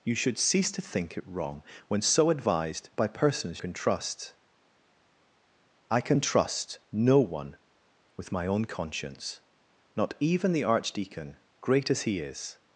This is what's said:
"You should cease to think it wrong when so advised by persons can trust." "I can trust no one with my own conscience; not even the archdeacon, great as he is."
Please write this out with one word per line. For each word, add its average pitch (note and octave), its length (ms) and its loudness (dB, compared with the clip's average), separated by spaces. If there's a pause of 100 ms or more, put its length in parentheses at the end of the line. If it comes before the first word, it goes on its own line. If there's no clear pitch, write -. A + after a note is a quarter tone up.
"You A#2 120 0
should A2+ 220 0
cease - 340 2
to - 100 -6
think - 360 -4
it - 100 -10
wrong D#2 360 -6 (240)
when G#2 140 2
so D#3 280 4
advised F#2+ 680 0
by A2 120 2
persons A#2+ 540 0
can F2+ 160 -8
trust." - 600 -4 (1500)
"I A#2 120 4
can C#3 180 2
trust - 600 -2 (120)
no B2 300 6
one D2+ 360 -4 (600)
with - 140 -10
my F2+ 160 -2
own G#2 180 0
conscience; - 760 -8 (540)
not G#3 240 -2
even F3 340 0
the C#3+ 120 0
archdeacon, F#2 720 -2 (240)
great C3+ 280 2
as C#3 140 0
he G2+ 160 -2
is." - 400 -10 (160)